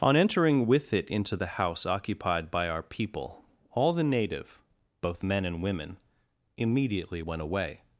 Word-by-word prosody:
On 135 Hz, -, +7 dB
entering 160 Hz, -, +6 dB
with 135 Hz, +2 st, +3 dB
it 105 Hz, -, +2 dB
into 105 Hz, -1 st, 0 dB
the -, -, -2 dB
house 85 Hz, -1 st, 0 dB
occupied 90 Hz, -4 st, -1 dB
by 85 Hz, 0 st, 0 dB
our 80 Hz, -1 st, -2 dB
people -, -, -7 dB, 0.3 s
all 160 Hz, +8 st, +3 dB
the 170 Hz, -1 st, +1 dB
native, 125 Hz, -8 st, -1 dB, 0.4 s
both 85 Hz, 0 st, -4 dB
men 100 Hz, 0 st, 0 dB
and 85 Hz, -1 st, -4 dB
women, 95 Hz, -6 st, -4 dB, 0.6 s
immediately 115 Hz, -8 st, 0 dB
went 80 Hz, 0 st, -6 dB
away. 85 Hz, 0 st, -3 dB
100 Hz, 160 wpm, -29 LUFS, 85-130 Hz, 0.6 s, On